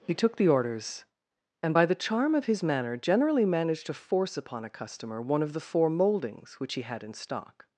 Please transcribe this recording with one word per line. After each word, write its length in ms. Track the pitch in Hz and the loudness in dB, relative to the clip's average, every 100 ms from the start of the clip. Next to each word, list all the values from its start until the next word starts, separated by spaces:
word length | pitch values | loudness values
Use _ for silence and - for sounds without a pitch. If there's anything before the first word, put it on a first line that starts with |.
He 120 | - | -4
took 220 | 165 226 - | 0 0 4
the 100 | 185 | 4
orders, 580 | 135 120 113 - - - _ _ _ _ _ | 4 2 -6 -10 -14 -18 _ _ _ _ _
and 140 | 165 | 2
by 120 | 160 | 4
the 100 | 170 | 4
charm 380 | 180 - 220 285 | 2 0 0 2
of 120 | 311 | 2
his 180 | 240 208 | 0 0
manner 340 | 165 139 120 120 | 0 0 -2 -4
generally 480 | - 202 302 294 | 2 2 4 2
managed 420 | 202 170 165 160 - | 2 2 0 -2 -6
to 60 | |
force 440 | 147 - 185 190 - | -12 -2 0 0 -6
upon 260 | - 120 | -8 -10
a 60 | 110 | -10
customer 520 | - 113 - 117 110 | -10 -12 -10 -8 -8
one 220 | 120 147 | -2 0
of 100 | 151 | 0
the 140 | 156 - | -4 -2
four 220 | 170 160 | 2 2
mouldings 680 | 165 196 208 123 107 - - | 4 2 2 -4 -10 -20 -10
which 140 | 131 | -8
he 80 | - | -6
had 200 | 117 117 | -8 -10
in 100 | 107 | -10
stock. 520 | 107 - 123 - _ - | -14 -10 -10 -10 _ -20